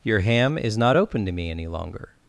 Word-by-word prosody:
Your 110 Hz, -2 st, +1 dB
ham 120 Hz, -, +2 dB
is 110 Hz, -2 st, -3 dB
not 120 Hz, +6 st, +4 dB
open 175 Hz, -, +1 dB
to 90 Hz, -, -4 dB
me 85 Hz, -1 st, -6 dB
any 80 Hz, 0 st, -9 dB
longer." 80 Hz, -1 st, -11 dB
110 Hz, 235 wpm, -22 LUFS, 85-120 Hz, -, not